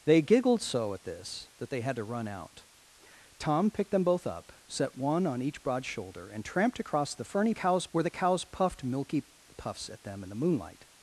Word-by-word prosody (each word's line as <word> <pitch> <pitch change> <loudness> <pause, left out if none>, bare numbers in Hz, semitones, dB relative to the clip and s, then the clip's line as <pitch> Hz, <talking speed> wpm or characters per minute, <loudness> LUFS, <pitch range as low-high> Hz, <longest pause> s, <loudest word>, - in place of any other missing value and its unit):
They 155 +1 +9
giggled 235 - +6
so 110 -6 -1
at 95 - -11
this - - -9
that - - -9
they 135 -3 -3
had 135 +2 -2
to 115 - -4
run 115 +1 -5
out. 100 -2 -12 0.7
Tom 160 +8 +3
picked 205 -1 -2
them 195 -2 +4
both 180 0 +3
up, 85 -2 -8 0.2
set - - -2
one 150 +7 +2
on 130 -7 -1
each 145 +3 -4
broad 125 0 -1
shoulder, 95 -3 -8
and 105 0 -9
tramped 225 +7 +2
across 150 -10 -1
the - - -8
ferny 210 +3 +2
cows 185 -4 +2
where 165 0 +2
the 175 - +1
cows 180 -1 +2
puffed 185 -7 -1
milky 140 +3 -1 0.3
puffs - - -7
at - - -16
them 100 -1 -10
in 95 - -13
the 100 - -11
moonlight. 155 +2 -1
150 Hz, 210 wpm, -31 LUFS, 120-185 Hz, 0.7 s, They